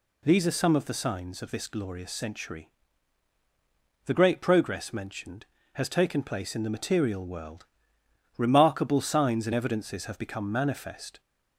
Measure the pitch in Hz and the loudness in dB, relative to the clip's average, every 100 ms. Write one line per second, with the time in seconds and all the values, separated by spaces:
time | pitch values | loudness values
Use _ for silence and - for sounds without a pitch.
0 | _ _ 139 190 175 - 175 151 - 127 | _ _ 4 4 4 2 4 2 0 -4
1 | 131 92 90 92 113 113 - 110 95 90 | -4 -4 -8 -10 -8 -8 -6 -6 -6 -8
2 | 90 - 117 101 - 80 78 _ _ _ | -10 -8 -8 -8 -10 -12 -12 _ _ _
3 | _ _ _ _ _ _ _ _ _ _ | _ _ _ _ _ _ _ _ _ _
4 | - 135 185 - - 180 - 95 - 107 | -2 4 4 4 4 4 4 -4 -6 -8
5 | 98 - - 95 - _ _ - 131 - | -8 -12 -14 -16 -18 _ _ -8 -2 0
6 | 175 151 135 101 104 117 110 107 - 185 | 0 0 -4 -8 -6 -4 -4 -4 0 2
7 | 131 95 92 87 80 82 - _ _ _ | 2 -2 -6 -8 -10 -16 -20 _ _ _
8 | _ _ _ - 120 139 156 147 139 143 | _ _ _ 0 6 8 8 4 0 0
9 | - 151 139 113 110 120 120 110 - 95 | 2 2 2 0 0 0 0 -2 -4 -10
10 | - 101 110 113 101 117 143 120 - - | -8 -8 -8 -4 -2 0 0 -2 -8 -12
11 | - - _ _ _ | -16 -18 _ _ _